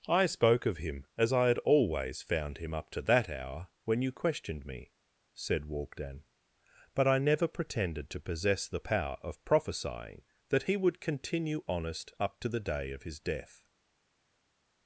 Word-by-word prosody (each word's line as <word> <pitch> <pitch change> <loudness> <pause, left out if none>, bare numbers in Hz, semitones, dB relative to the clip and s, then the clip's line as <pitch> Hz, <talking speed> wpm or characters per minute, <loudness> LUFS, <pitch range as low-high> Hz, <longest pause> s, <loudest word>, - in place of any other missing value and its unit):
'I 185 +3 +6
spoke 120 -8 +5
of 85 - 0
him 70 -4 -6
as 115 +2 +3
I 125 -1 +5
had 120 - +4
always 100 - +3
found 75 -3 -2
him 80 -1 -7
up 80 - -5
to - - -4
that - - +5
hour 65 +7 -8
when 110 +2 +1
you 130 0 0
questioned 125 - -3
me,' 65 -3 -12 0.4
said 75 - -2
Walkden: 75 -2 -8 0.7
'but 135 0 +4
I 135 0 +6
never 150 +4 +4
pretended 120 - -3
to - - -9
possess 95 +4 +1
the - - -4
power - - -1
of - - -9
prophesying - - 0 0.3
that 135 - +3
he 190 - +2
would 185 -3 +2
continue 155 +1 -2
honest 80 -2 -4
up - - -2
to 120 - -2
the 115 -1 -2
day 70 -8 -3
of 70 - -9
his 80 -3 -9
death!' - - -6
100 Hz, 170 wpm, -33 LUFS, -, 0.7 s, I